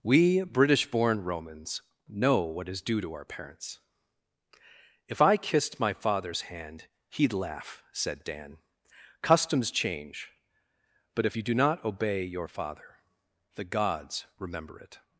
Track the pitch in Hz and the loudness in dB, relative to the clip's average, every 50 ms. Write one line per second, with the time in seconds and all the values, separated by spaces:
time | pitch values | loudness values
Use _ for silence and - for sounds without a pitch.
0 | - 107 131 156 175 175 185 185 190 180 113 123 139 143 147 135 - - - 117 | 4 6 6 8 8 6 4 2 0 0 4 4 6 6 6 2 2 0 0 2
1 | 117 117 110 104 90 90 87 82 82 80 78 78 78 - - - _ _ _ _ | 4 4 2 0 -2 -4 -4 -4 -6 -10 -14 -14 -12 -10 -12 -12 _ _ _ _
2 | _ - 107 101 117 139 135 101 85 80 80 87 87 87 95 95 - - 113 107 | _ -10 -4 0 2 4 4 4 2 -2 -4 -6 -6 -6 -8 -8 -4 -2 -2 -2
3 | 92 82 80 73 71 - - - 80 73 - _ - - - _ _ _ _ _ | -2 -6 -10 -12 -12 -12 -12 -12 -12 -14 -14 _ -14 -14 -14 _ _ _ _ _
4 | _ _ _ _ _ _ _ _ _ _ - _ - - - - - _ _ _ | _ _ _ _ _ _ _ _ _ _ -20 _ -20 -20 -20 -20 -20 _ _ _
5 | _ - 113 - 147 170 214 208 - - - 151 - - - - 123 104 95 - | _ -12 2 4 6 6 6 2 0 0 0 0 0 0 -4 -2 -2 -2 -2 0
6 | - 107 104 98 92 87 82 - - - 87 85 80 78 80 85 - _ _ _ | 0 0 0 0 -2 -4 -8 -8 -8 -10 -12 -12 -12 -12 -14 -16 -18 _ _ _
7 | _ _ - - 151 117 107 95 92 80 76 73 - - - - _ _ _ - | _ _ 0 0 0 2 2 -2 -4 -4 -8 -10 -12 -16 -18 -20 _ _ _ -6
8 | - - 71 71 - - 76 76 73 71 73 - _ _ _ _ _ _ - - | -4 -4 -6 -6 -8 -10 -8 -8 -10 -14 -16 -20 _ _ _ _ _ _ -20 -20
9 | - - _ _ - - 160 170 - - 165 135 117 - - - - 104 87 73 | -20 -20 _ _ 6 6 6 6 6 0 0 0 0 0 -2 -2 -2 -2 -4 -6
10 | 73 73 - - - - _ _ _ _ _ _ _ _ _ _ _ _ _ _ | -10 -12 -14 -14 -16 -16 _ _ _ _ _ _ _ _ _ _ _ _ _ _
11 | _ _ _ 113 107 107 - 113 104 117 117 120 139 147 160 - - 110 101 98 | _ _ _ -2 -2 0 -2 -2 -2 0 2 4 4 2 2 0 -4 -6 -4 -2
12 | 110 107 101 95 92 92 87 90 85 - - - 82 76 78 - - - - _ | -2 -2 0 -2 -4 -4 -6 -6 -8 -6 -6 -6 -6 -6 -8 -12 -16 -20 -20 _
13 | _ _ _ _ _ _ _ _ _ _ _ - 104 90 110 110 107 98 85 76 | _ _ _ _ _ _ _ _ _ _ _ -10 -8 -4 -2 0 0 0 0 -4
14 | 73 69 - - - _ _ _ 98 87 87 82 78 76 - - - _ - - | -6 -10 -10 -12 -12 _ _ _ -10 -8 -8 -8 -10 -10 -16 -18 -18 _ -20 -20
15 | _ _ _ | _ _ _